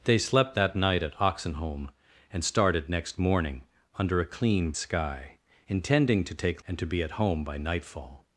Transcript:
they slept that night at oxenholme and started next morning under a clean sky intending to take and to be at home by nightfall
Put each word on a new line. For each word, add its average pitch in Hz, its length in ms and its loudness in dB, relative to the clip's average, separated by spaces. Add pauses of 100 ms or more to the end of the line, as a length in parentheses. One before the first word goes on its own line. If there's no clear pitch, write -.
they 117 140 6
slept 131 380 2
that 98 200 2
night 92 280 2
at 76 160 -6
oxenholme 78 680 -2 (440)
and 87 100 -2
started 85 460 2
next 87 300 -4
morning 85 440 2 (360)
under 92 200 2
a 87 60 0
clean 98 520 0
sky 69 640 -4 (280)
intending 117 580 2
to - 100 -10
take 87 320 -4
and 90 120 -6
to 87 80 -4
be 85 160 -2
at 80 100 -6
home 87 320 0
by 73 140 -6
nightfall 76 680 -6 (120)